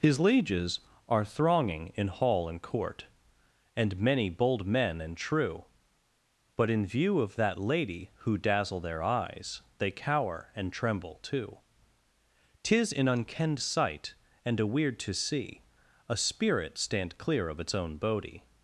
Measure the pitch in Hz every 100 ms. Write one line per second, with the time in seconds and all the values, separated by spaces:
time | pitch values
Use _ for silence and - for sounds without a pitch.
0 | 156 139 185 262 170 92 87 - - -
1 | - 113 104 - 160 175 117 80 82 -
2 | 98 - 127 98 82 82 - 120 90 -
3 | - _ _ _ _ _ _ - 110 92
4 | 110 139 98 80 123 123 92 123 110 82
5 | 80 85 - 156 117 - - _ _ _
6 | _ _ _ _ _ - 113 113 95 117
7 | 185 185 104 - 107 85 98 165 123 87
8 | 90 _ - 101 107 101 98 92 85 80
9 | 87 120 90 - - - _ _ 101 -
10 | - 147 110 82 - - 92 - 117 101
11 | 85 78 - 139 101 - _ _ _ _
12 | _ _ _ _ _ _ - 226 226 -
13 | 131 123 113 - 160 147 - - 120 73
14 | - - _ _ 123 113 107 131 151 113
15 | - 92 - 147 101 - _ _ _ _
16 | - 113 - - 220 131 78 - - 104
17 | 90 - - 143 85 78 82 101 85 78
18 | 110 107 69 80 _ _